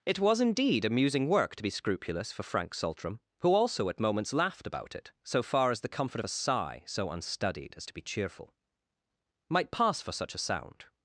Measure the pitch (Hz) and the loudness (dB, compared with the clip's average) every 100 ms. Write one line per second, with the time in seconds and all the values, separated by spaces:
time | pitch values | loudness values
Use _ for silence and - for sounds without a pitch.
0 | - 190 196 226 247 220 269 117 110 120 | -2 4 4 6 4 4 4 4 4 4
1 | 139 135 135 190 107 - 104 - - 92 | 4 2 4 4 2 -2 -4 -2 -2 -2
2 | - 85 110 - - 104 85 - 85 78 | -2 -4 -4 -8 -4 -2 -2 -4 -4 -4
3 | 85 107 _ _ 175 196 233 - 98 - | -8 -8 _ _ 4 4 2 0 -2 2
4 | 110 104 104 139 180 - - 69 - - | 2 2 0 0 0 -4 -8 -8 -8 -12
5 | - _ - 131 117 139 127 117 - - | -14 _ -2 -2 2 4 4 2 -4 -4
6 | 131 120 104 - - 127 78 60 - - | -4 -2 -4 -2 0 2 0 -8 -6 -4
7 | 95 85 - - 101 78 69 - - - | -2 -4 -6 -2 -2 -2 -10 -12 -14 -12
8 | - - 95 - - _ _ _ _ _ | -6 -4 -4 -6 -18 _ _ _ _ _
9 | _ _ _ _ _ 175 - - 226 165 | _ _ _ _ _ 0 0 0 0 0
10 | - - - - - 90 - - - _ | -6 -6 -6 -6 -4 -4 -4 -20 -20 _